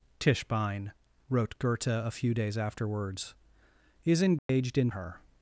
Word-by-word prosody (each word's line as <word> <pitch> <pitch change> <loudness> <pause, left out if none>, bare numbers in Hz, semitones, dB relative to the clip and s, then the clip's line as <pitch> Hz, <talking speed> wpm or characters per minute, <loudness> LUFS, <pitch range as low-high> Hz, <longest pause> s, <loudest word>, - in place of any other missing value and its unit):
'Tischbein,' 105 -2 +1 0.4
wrote 120 -5 0
Goethe 120 -2 0
a - - -1
few 120 +1 0
days 110 -2 -1
afterwards, 105 -3 -4 0.7
'is 165 +2 +5
engaged 130 -8 +2
in 125 -3 +4
her. 95 -3 -9
115 Hz, 120 wpm, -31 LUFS, 105-125 Hz, 0.7 s, is